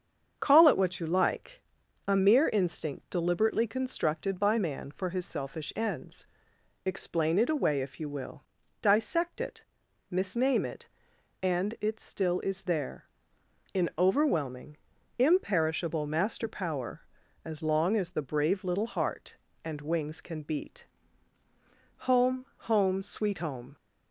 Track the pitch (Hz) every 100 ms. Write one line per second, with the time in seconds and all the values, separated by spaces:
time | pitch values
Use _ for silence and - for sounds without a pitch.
0 | _ _ _ _ - 294 339 - 190 -
1 | 160 180 135 - - - _ _ _ _
2 | - 196 190 247 311 208 180 - 151 -
3 | _ 180 170 175 220 208 233 262 262 -
4 | 160 160 196 185 208 226 175 135 135 -
5 | 185 180 - 156 135 165 151 - 226 143
6 | 160 - - _ _ _ _ _ - 185
7 | - 170 156 170 247 302 180 143 131 -
8 | 151 143 123 - _ _ _ _ 214 214
9 | - 339 349 - - - _ _ _ _
10 | _ 180 196 233 269 247 131 - - _
11 | _ _ _ _ 185 180 202 - 214 220
12 | - - 180 180 190 190 - 160 131 131
13 | _ _ _ _ _ _ _ 185 175 -
14 | 185 233 302 170 135 127 135 147 _ _
15 | _ - 269 370 - 185 160 156 165 156
16 | 147 156 214 - 214 - 180 147 117 71
17 | - - _ _ 160 156 156 156 170 220
18 | 175 160 139 151 151 190 185 180 220 -
19 | 131 - - - _ _ 165 151 147 165
20 | 151 156 - 156 147 151 - - - _
21 | _ _ _ _ _ _ _ _ _ _
22 | - 254 254 254 254 _ - 214 190 190
23 | 190 - 208 202 170 127 127 139 _ _
24 | _